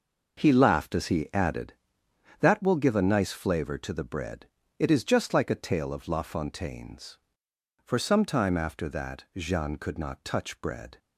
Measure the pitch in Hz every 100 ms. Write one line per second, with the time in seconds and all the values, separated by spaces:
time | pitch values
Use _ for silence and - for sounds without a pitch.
0 | _ _ _ - 156 127 127 80 - 90
1 | - 90 73 98 87 60 58 _ _ _
2 | _ _ _ - 151 208 190 170 135 107
3 | 92 104 92 - 98 85 76 69 - 80
4 | 67 76 58 58 - _ _ _ 156 147
5 | - 247 - 160 123 107 - 85 69 71
6 | - 80 80 85 73 - 80 60 58 -
7 | - - _ _ _ _ _ _ - 123
8 | - 208 208 139 98 87 80 - 78 76
9 | 65 65 - 95 82 90 76 73 - 80
10 | 73 67 - 104 - - 78 60 57 -
11 | _